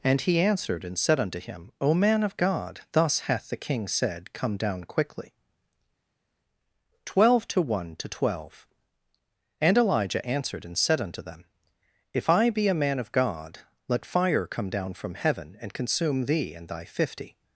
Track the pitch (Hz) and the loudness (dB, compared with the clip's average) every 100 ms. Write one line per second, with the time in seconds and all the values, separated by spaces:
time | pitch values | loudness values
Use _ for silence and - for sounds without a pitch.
0 | 135 139 - 170 196 196 - 85 90 90 | 4 2 4 4 4 2 -2 -4 -4 -2
1 | - 151 98 90 - 87 87 _ 139 170 | 2 2 0 -4 -8 -12 -14 _ 2 4
2 | 202 220 208 - 185 160 90 87 - 160 | 4 2 0 0 0 0 -4 -10 0 2
3 | 160 - - 117 - 120 - 127 101 - | 2 0 -2 -2 -2 -8 -4 -4 -2 -2
4 | 113 87 87 - 120 101 107 92 87 - | -2 -4 -12 -4 -4 -2 -2 -4 -4 -2
5 | 151 - - _ _ _ _ _ _ _ | -2 -6 -14 _ _ _ _ _ _ _
6 | _ _ _ _ _ _ _ _ _ _ | _ _ _ _ _ _ _ _ _ _
7 | - - 226 247 - - 147 101 85 80 | -2 4 6 6 2 -2 0 -2 -2 -10
8 | - - 120 85 78 - _ _ _ _ | -12 -2 -2 -2 -10 -18 _ _ _ _
9 | _ _ _ _ _ _ 156 214 226 135 | _ _ _ _ _ _ 4 6 4 4
10 | 98 - 120 139 - 85 87 87 - 147 | 2 -2 0 -2 -2 -8 -8 -4 0 0
11 | 95 80 82 82 - _ _ _ _ _ | 0 -6 -10 -14 -18 _ _ _ _ _
12 | _ 135 - 180 233 220 208 170 143 135 | _ -2 2 4 4 2 0 2 0 0
13 | 113 131 123 80 80 - - _ - 120 | 0 2 2 -2 -10 -16 -20 _ -2 -2
14 | - 180 180 131 87 - 98 101 95 92 | 2 0 4 2 0 -4 -2 -2 -4 -6
15 | 95 87 160 127 78 95 107 - 123 - | -8 0 0 0 -6 -10 -10 -6 -4 -2
16 | 165 135 123 160 92 85 85 85 85 - | 0 0 0 -2 -2 -8 -8 -8 -6 -4
17 | 160 - - _ _ | -4 -4 -14 _ _